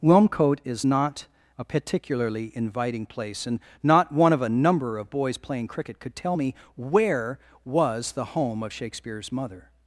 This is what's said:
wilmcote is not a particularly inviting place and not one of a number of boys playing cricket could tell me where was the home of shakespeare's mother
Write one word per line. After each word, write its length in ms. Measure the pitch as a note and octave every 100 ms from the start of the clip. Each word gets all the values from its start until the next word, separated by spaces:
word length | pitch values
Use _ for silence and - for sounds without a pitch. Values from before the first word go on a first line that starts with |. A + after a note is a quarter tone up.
wilmcote 580 | D#3 F#3 G#3+ - D3 C#3+
is 200 | C3 A#2
not 420 | C3+ C#3 D3 C#3+ - _ _ -
a 80 |
particularly 880 | A#2+ D3+ - F#3 - B2+ A#2 A2 A2
inviting 500 | B2 A2+ A2+ A#2+ A#2
place 420 | G#2+ - G#2+ G2+ -
and 120 | A#2 - -
not 300 | C#3+ D#3+ E3+
one 180 | D3 E3
of 100 | D3+
a 80 | A#2+
number 480 | A#2+ D#3 F3+ B2 A2
of 140 | G2+
boys 260 | C#3 C3+ A#2
playing 300 | - C3 A2+
cricket 320 | - D3 G#2
could 160 | C3
tell 220 | - F3+
me 200 | E3+ C3+ - - -
where 640 | B2+ F#3+ A3 C3+ A2+ C3 _ _
was 480 | C3 D3 C#3+ A2+ A#2
the 140 | - A#2+
home 360 | - C3 A2
of 120 | G#2+
shakespeare's 600 | - A#2 - A#2+ G#2+ G#2
mother 380 | B2+ C3 F2+ - _